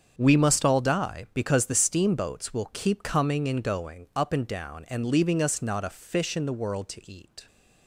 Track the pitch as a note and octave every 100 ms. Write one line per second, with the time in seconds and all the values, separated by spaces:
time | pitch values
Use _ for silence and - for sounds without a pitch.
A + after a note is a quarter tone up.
0 | _ - B2+ D3 D3 - C#3+ C3 B2+ F3
1 | E3 D#2+ - - - C3+ - B2 - E3
2 | G3 D3+ F2 - - A#2+ G2+ - G3 G3+
3 | - D#3+ C#3+ D3 C#3 C3 A2+ F#2+ E2+ E2+
4 | F2 - D3 D3+ A#2 F#2+ D2+ D#2 - A#2+
5 | A#2+ C#3+ F3 E3 D3+ - A#2 G2+ F#2+ -
6 | - F3 E3+ E3+ C#3+ A#2 G#2+ G2 G2 -
7 | - F#2 - - - _ _ _